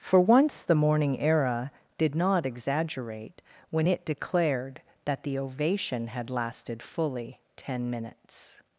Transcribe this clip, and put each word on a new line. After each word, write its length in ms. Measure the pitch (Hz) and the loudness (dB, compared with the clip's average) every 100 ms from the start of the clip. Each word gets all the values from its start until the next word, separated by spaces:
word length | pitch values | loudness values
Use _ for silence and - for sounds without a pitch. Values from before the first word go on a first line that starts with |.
For 180 | - 185 | 6 6
once 440 | 180 247 294 - | 8 6 6 0
the 120 | - | 2
Morning 440 | 156 151 151 143 135 | 4 4 4 2 0
Era 520 | 151 160 131 120 131 - _ - | 2 2 2 -2 -4 -10 _ -2
did 180 | 156 | 0
not 300 | 151 185 190 | 2 2 2
exaggerate 960 | 139 120 139 143 165 - 117 110 110 - _ - _ | -2 -4 -2 -2 -2 -4 -6 -8 -12 -16 _ -20 _
when 180 | 160 160 | 0 2
it 200 | 190 - | 2 -2
declared 760 | 147 - 180 165 131 131 131 _ _ | -6 -2 0 2 0 -6 -12 _ _
that 200 | - 139 | -4 -4
the 140 | 143 135 | -4 -4
ovation 720 | 135 131 151 196 - 120 117 | -4 -2 -2 0 -2 -4 -4
had 220 | 123 117 | -6 -4
lasted 520 | 127 117 - - 113 | -4 -4 -6 -10 -10
fully 560 | - - 156 127 117 - _ - | -8 -4 -2 -4 -8 -14 _ -14
ten 320 | - 127 123 | -6 -4 -2
minutes. 720 | 120 113 - _ - - - _ | -4 -8 -12 _ -14 -14 -16 _